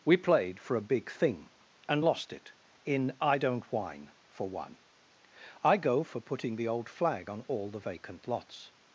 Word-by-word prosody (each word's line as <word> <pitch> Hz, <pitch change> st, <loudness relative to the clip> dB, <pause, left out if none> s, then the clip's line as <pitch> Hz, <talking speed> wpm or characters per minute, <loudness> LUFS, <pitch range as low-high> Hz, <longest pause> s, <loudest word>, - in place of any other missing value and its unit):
We 170 Hz, +4 st, +8 dB
played 160 Hz, -, +3 dB
for 130 Hz, -, -2 dB
a 115 Hz, -, +1 dB
big 105 Hz, -, -1 dB
thing, -, -, 0 dB, 0.4 s
and 150 Hz, +1 st, +3 dB
lost 165 Hz, 0 st, +2 dB
it, -, -, -14 dB, 0.3 s
in 135 Hz, -2 st, +1 dB
I 140 Hz, -1 st, +5 dB
don't 125 Hz, -4 st, -1 dB
whine, 75 Hz, 0 st, -5 dB, 0.2 s
for -, -, -6 dB
one. 95 Hz, -, -9 dB, 0.8 s
I -, -, +8 dB
go 135 Hz, +6 st, +3 dB
for 120 Hz, -7 st, -8 dB
putting 125 Hz, -2 st, -4 dB
the 115 Hz, 0 st, -2 dB
old 115 Hz, 0 st, -2 dB
flag 165 Hz, -, -1 dB
on 105 Hz, +2 st, -8 dB
all 100 Hz, 0 st, -3 dB
the 110 Hz, 0 st, -9 dB
vacant 100 Hz, -, -10 dB
lots. -, -, -6 dB
120 Hz, 180 wpm, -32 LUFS, 105-145 Hz, 0.8 s, We